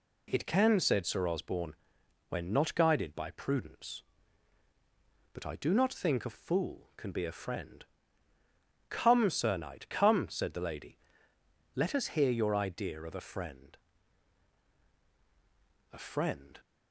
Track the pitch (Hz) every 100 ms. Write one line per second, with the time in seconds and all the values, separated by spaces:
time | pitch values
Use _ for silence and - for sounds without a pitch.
0 | _ _ - 127 - 180 220 208 - 104
1 | - 101 90 82 - 90 82 - _ _
2 | _ _ _ 87 85 117 156 - 160 147
3 | 82 80 80 - - 139 78 65 - -
4 | _ _ _ _ _ _ _ _ _ _
5 | _ _ _ - - 78 147 208 262 -
6 | 170 127 120 - - 180 139 65 - -
7 | 98 92 85 - - 123 78 76 - _
8 | _ _ _ _ _ _ _ _ _ -
9 | 233 247 214 - 113 90 76 67 - -
10 | 208 214 98 - 92 87 87 78 - -
11 | _ _ _ _ _ _ _ 127 170 285
12 | - 160 135 120 107 104 101 90 98 78
13 | 82 90 - 101 85 67 69 - _ _
14 | _ _ _ _ _ _ _ _ _ _
15 | _ _ _ _ _ _ _ _ _ 113
16 | - - 170 78 69 - _ _ _